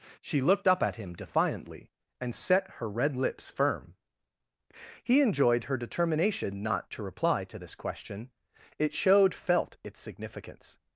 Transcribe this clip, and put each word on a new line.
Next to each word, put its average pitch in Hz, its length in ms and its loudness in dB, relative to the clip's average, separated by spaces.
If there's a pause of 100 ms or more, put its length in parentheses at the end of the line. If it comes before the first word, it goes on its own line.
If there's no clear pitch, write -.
(180)
She - 220 -2
looked 190 260 4
up 185 140 4
at 104 140 0
him 92 180 -8
defiantly, 92 760 -4 (280)
and 123 140 -4
set - 380 0
her - 180 -6
red 127 260 -2
lips - 360 -2
firm. 87 460 -2 (1040)
He 262 180 4
enjoyed 131 440 4
her 135 120 -2
determination 147 880 -2
not 104 260 -2
to - 140 -8
reply 101 420 0
to 98 140 -12
this 87 160 -12
question; - 560 -8 (480)
it 147 160 0
showed 196 400 4
felt - 480 0
its - 160 -12
significance. - 800 -10 (160)